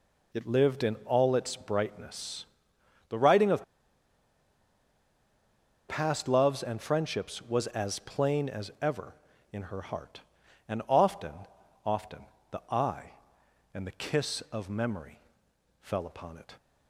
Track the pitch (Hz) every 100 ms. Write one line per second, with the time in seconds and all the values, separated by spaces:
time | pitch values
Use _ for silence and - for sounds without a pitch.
0 | _ _ _ 113 117 123 139 131 113 -
1 | - 123 131 127 117 - - 104 110 -
2 | 120 - - - - _ _ _ _ _
3 | _ 113 139 196 208 165 - _ _ _
4 | _ _ _ _ _ _ _ _ _ _
5 | _ _ _ _ _ _ _ _ - -
6 | 156 147 - 127 139 135 123 113 - 151
7 | 160 107 - - 117 120 113 113 101 98
8 | - - 139 147 143 107 104 - 147 131
9 | 87 - _ _ _ 104 95 95 - 87
10 | 73 - _ _ _ _ - 110 - 135
11 | 190 - 80 78 101 - _ _ 107 104
12 | - - - _ _ - - 113 135 73
13 | - - _ _ _ _ _ 101 92 -
14 | - 151 135 - - 113 95 104 117 95
15 | 76 - _ _ _ _ _ _ - 98
16 | 85 - 87 80 - - _ _